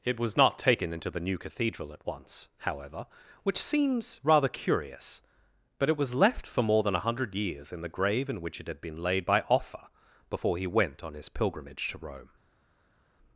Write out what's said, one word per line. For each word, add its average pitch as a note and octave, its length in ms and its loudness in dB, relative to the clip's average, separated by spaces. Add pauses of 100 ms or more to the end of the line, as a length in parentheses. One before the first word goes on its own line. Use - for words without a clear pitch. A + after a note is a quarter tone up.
It A2+ 160 -2
was A#2 160 0
not C#3 220 6
taken F#2+ 360 4
into E2 180 -4
the F2 80 -4
new F2+ 180 0
Cathedral F2+ 560 -4
at - 140 -10
once, - 420 -8 (120)
however, D2 460 -6 (380)
which - 180 0
seems C#4 640 0
rather D3 240 6
curious, D2+ 720 -2 (580)
but C#3 120 2
it D#3 80 2
was C3 160 0
left F#3+ 320 4
for - 160 0
more G#2+ 200 4
than G2 140 2
a E2+ 100 0
hundred A#2+ 280 -2
years E2+ 360 -4
in E2+ 120 -8
the E2+ 120 -8
grave A2 360 0
in G#2 100 -4
which E2 200 -6
it D#2+ 80 -8
had D#2 120 -6
been D#2+ 220 -8
laid F2+ 240 0
by G2+ 240 4
Offa, - 380 0 (420)
before F2+ 260 0
he F#2+ 100 -4
went F2+ 380 0
on D#2 100 -8
his D2 140 -10
pilgrimage D#2 600 -4
to D2+ 100 -10
Rome. C2+ 320 -12 (1040)